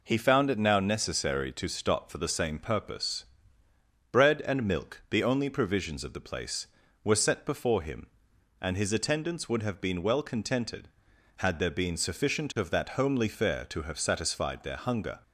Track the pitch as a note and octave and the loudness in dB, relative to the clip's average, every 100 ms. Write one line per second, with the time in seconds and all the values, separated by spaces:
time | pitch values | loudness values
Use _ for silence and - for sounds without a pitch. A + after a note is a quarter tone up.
0 | - A#2 - C3+ C#3 A2 G#2+ G2+ F#2+ G#2+ | 0 2 6 6 4 4 6 6 4 0
1 | - - D2+ C#2 C2+ - F2 - - E2+ | 0 -2 0 0 -2 -4 -6 -2 0 0
2 | - D#2 - - E2 D#2 - G#2 - - | -2 -6 -4 -2 -2 -4 -2 -4 -4 -8
3 | - - - - - _ _ _ _ _ | -6 -6 -12 -20 -20 _ _ _ _ _
4 | _ A#2 C#3 D3 - C3+ G#2+ D#2+ - - | _ 6 6 6 -2 0 2 0 -2 -18
5 | - G#2+ A2 C3+ C#3+ C#3 G2 G2 F2 C#2 | 0 2 2 2 0 -2 0 0 -2 -8
6 | C#2 - - C2 A1+ - - _ _ _ | -10 -12 -10 -10 -6 -8 -10 _ _ _
7 | G#2 G#2+ - - - C#3+ B2 A2 D#2 A#1 | 2 4 4 0 -4 -2 2 2 0 -10
8 | - _ _ _ _ _ F#2 F#2 G2+ G#2+ | -14 _ _ _ _ _ -4 0 0 0
9 | - D3+ D#3+ E3+ - A#2 G#2+ F2 F#2+ F2+ | 0 -2 -2 -6 -2 -2 -2 -4 -4 0
10 | F#2+ C3+ D3 A#2 G2+ B2+ A2+ - - _ | 0 0 0 -4 -2 -2 -2 -8 -16 _
11 | _ _ _ - F#2+ D#2+ F2+ E2+ F2+ E2 | _ _ _ -2 0 2 0 0 -2 0
12 | - F2 C#3+ - D3 - E2+ F2+ D#2 - | -4 0 -2 0 -4 -4 0 -2 0 0
13 | C#3 C3+ A2 - G#2 C2 B1+ - D2+ D2 | 0 2 0 0 0 0 -6 -8 -6 -4
14 | - F2+ E2+ - C#2+ C2 C2+ C2+ - A#2 | -2 0 -2 -2 -4 -4 -8 -6 -4 -4
15 | D#2 G1+ _ | -4 -10 _